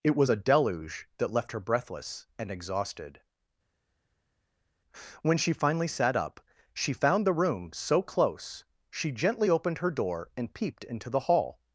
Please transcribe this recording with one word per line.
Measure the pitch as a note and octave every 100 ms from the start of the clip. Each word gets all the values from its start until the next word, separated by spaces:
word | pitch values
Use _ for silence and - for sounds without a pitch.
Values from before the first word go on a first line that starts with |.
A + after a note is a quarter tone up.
It | D3+
was | C#3+ C3+
a | G#2+
deluge | C3 D3 B2 E2+ D#2 - - -
that | A2+
left | A#2 -
her | A2
breathless | F#2+ A#2 - F2 - - - -
and | G#2+
exhausted. | F#2 F2 F#2+ G2+ - D2 - _ _ _ _ _ _ _ _ _ _ _ _ _ _ _ _ _ - - -
When | D#3 E3
she | -
finally | D#3 D3 E3 E3
sat | - B2 B2
up, | D2+ - _ _ _
she | - -
found | B2 C#3+ G3 F#3+
the |
room | E3 F3+ G2+ F2
so | - - D#3+
close, | F#3+ - C3+ D#2 - - _ _ _
she | - D#3+
gently | A2+ E3+ G#3+ G#3
opened | E3 F3 E3
her | F3
door | C3 F#2+ E2+ E2+ -
and | A#2+
peeped | - G3 -
into | - A2+ -
the | C3+
hall. | - E3+ C2+ - _